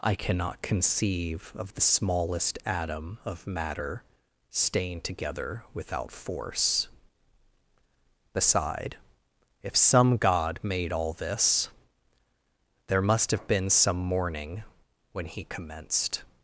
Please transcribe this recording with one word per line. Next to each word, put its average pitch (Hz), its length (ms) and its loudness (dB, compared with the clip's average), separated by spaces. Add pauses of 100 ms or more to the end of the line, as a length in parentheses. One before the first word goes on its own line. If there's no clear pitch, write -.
I 104 120 2
cannot 90 460 -2
conceive 90 920 0
of 98 200 -8
the - 60 -2
smallest 87 840 0
atom 82 580 -4
of 90 220 -8
matter 80 580 -4 (460)
staying 90 520 -2
together 76 640 -6 (100)
without 65 380 -6
force. - 760 -2 (1400)
Beside, - 640 2 (680)
if - 140 -6
some 123 400 8
god 87 460 2
made 90 300 -2
all 80 200 0
this, - 560 0 (1200)
there 95 140 4
must 107 300 2
have 107 140 -2
been 95 220 0
some 92 300 4
morning 90 680 -2 (480)
when 90 140 -6
he 78 180 -10
commenced! - 800 -6 (200)